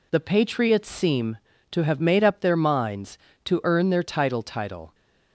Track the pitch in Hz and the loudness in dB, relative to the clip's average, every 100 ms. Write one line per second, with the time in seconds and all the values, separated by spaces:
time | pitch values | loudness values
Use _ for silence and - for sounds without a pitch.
0 | _ 160 - 208 226 - 233 214 - - | _ -4 2 0 0 0 2 2 0 -2
1 | 180 135 113 110 _ _ _ 180 156 143 | 0 0 -2 -8 _ _ _ -2 -2 0
2 | 165 190 208 196 180 165 156 143 113 101 | 2 4 2 2 0 2 2 0 -2 -6
3 | 98 - _ _ - 175 175 170 185 180 | -10 -16 _ _ -4 -2 2 2 2 0
4 | 170 - 139 120 - 117 101 87 82 _ | -2 -2 0 -2 -6 -8 -8 -10 -14 _
5 | _ _ _ | _ _ _